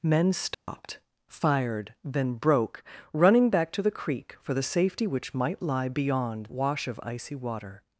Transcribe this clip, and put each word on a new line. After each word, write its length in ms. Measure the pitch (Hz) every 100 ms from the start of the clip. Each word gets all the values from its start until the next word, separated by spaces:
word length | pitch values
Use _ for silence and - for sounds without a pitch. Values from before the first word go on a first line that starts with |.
Men 300 | 160 156 180
stopped, 640 | 185 - - - - - - _ _ _
fired, 640 | - 160 139 123 107 101 -
then 300 | 143 135 127
broke, 500 | 120 156 139 110 - - - -
running 380 | 156 175 240 247
back 200 | 190 165
to 100 | -
the 80 | 202
creek 440 | - - 127 - -
for 140 | -
the 80 | 131
safety 420 | 135 175 185 -
which 300 | 220 131 -
might 260 | 131 127 185
lie 280 | 143 131 131
beyond 580 | 127 139 131 123 110 107
wash 360 | 127 135 147 -
of 120 | 107
icy 320 | 110 120 -
water. 480 | 143 123 110 98 98 _